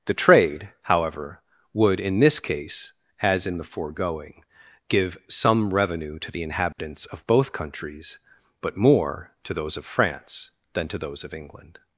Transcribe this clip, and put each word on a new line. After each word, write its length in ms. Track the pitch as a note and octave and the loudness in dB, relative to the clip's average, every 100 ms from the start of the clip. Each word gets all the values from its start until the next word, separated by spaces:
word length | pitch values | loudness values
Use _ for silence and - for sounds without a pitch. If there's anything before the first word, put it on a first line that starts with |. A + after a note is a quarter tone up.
The 80 | - | -2
trade, 540 | - - D#3+ E2 D2 G2+ _ | 2 8 8 8 -2 -14 _
however, 580 | - F2 D#2+ D2 D2 - _ _ _ | 2 2 2 -6 -12 -14 _ _ _
would 260 | G#2+ G#2+ F#2+ | 2 2 2
in 200 | F#2+ F#2+ | -2 4
this 200 | D3 - | 4 4
case, 540 | - D2 D2 - - _ _ _ | -2 -6 -4 -6 -6 _ _ _
as 240 | G2+ F#2+ | 0 2
in 120 | F#2+ F2 | 0 -4
the 60 | |
foregoing, 800 | D#2 - D#2 D#2 F#2 D#2+ D2 - _ _ _ _ _ | -8 -8 -8 -4 -6 -6 -12 -20 _ _ _ _ _
give 280 | G2+ F#2 - _ | 0 0 -6 _
some 440 | - A#2 A2+ G#2 | 2 4 2 2
revenue 440 | F#2+ G2 E2 D2+ D#2 | 0 0 -2 -8 -10
to 140 | - | -10
the 120 | E2+ | -8
inhabitants 640 | D#2+ D2+ F2 - D#2 D2 - | -6 -2 -4 -4 -10 -6 -8
of 200 | - - | -8 2
both 260 | A#2 C3+ | 2 2
countries, 640 | - D#2 - D2+ D2+ - - _ _ _ _ | -6 -10 -10 -12 -10 -12 -12 _ _ _ _
but 160 | E2 F#2+ | -8 4
more 540 | A#2+ C3 D2+ - - _ | 6 6 2 -6 -14 _
to 100 | - | -8
those 220 | E2 D#2 | -6 -4
of 100 | - | -8
France 640 | - - G2+ C#2 - - - _ _ | -4 0 0 0 -8 -8 -8 _ _
than 140 | - D#2 | -6 -6
to 120 | D#2+ | -6
those 260 | D2+ C#2+ | -8 -10
of 80 | - | -12
England. 460 | D#2+ D2 D#2 D#2+ - _ | -12 -14 -18 -20 -20 _